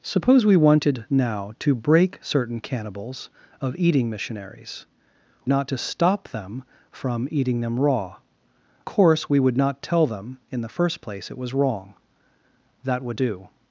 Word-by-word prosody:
Suppose 255 -3 +4
we 200 -3 +7
wanted 150 -6 +4
now 110 -7 0
to 145 -2 +2
break 160 +10 +3
certain 120 -4 -2
cannibals 110 0 -8 0.3
of 130 0 -3
eating 155 -9 +2
missionaries 105 -2 -9 0.6
not 140 0 0
to 135 - -2
stop 185 +9 0
them 110 +5 -9 0.3
from 125 -1 -4
eating 130 -5 0
them 115 +1 -3
raw? 130 -10 0 0.7
Course 160 -6 +3
we 140 -1 +4
would 130 -2 +3
not 140 +1 0
tell 170 -2 +2
them, 115 +1 -8
in 125 - -4
the 115 - -7
first 175 +4 -1
place, 100 -3 -10
it - - -11
was 125 0 -7
wrong. 120 -9 -1 0.9
That 130 -1 -2
would 120 -3 -6
do. 105 -7 -3
130 Hz, 155 wpm, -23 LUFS, 115-145 Hz, 0.9 s, we